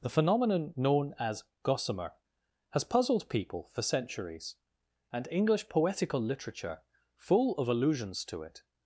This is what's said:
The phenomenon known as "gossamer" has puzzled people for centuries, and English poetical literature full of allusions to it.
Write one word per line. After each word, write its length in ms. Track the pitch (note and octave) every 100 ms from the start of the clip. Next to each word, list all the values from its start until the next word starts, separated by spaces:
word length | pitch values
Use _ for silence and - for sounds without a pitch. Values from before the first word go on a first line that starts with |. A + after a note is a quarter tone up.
The 80 | -
phenomenon 640 | - D#3+ A3+ A#3+ F#3 D3+
known 380 | - C3+ C#3+ C#3+ -
as 240 | A2+ G#2+ - _
"gossamer" 520 | - C3 - F#2+ E2+ _ _ _ _ _ _
has 120 | D3
puzzled 460 | - B3 B3 A#3 -
people 400 | A2+ F2+ F2 -
for 120 | -
centuries, 720 | - C#3 - - F2+ D#2+ - - _ _ _ _ _
and 140 | B2 B2
English 400 | F3 G#3+ G#3+ -
poetical 500 | D#3+ E3 G3+ F3 C3+
literature 600 | A2+ C3+ - - F2 D#2+ _ _ _
full 400 | _ - G3 C4 -
of 120 | B2
allusions 560 | A#2+ C#3 D3 G2+ F2
to 160 | - E2+
it. 220 | D#2 - _ _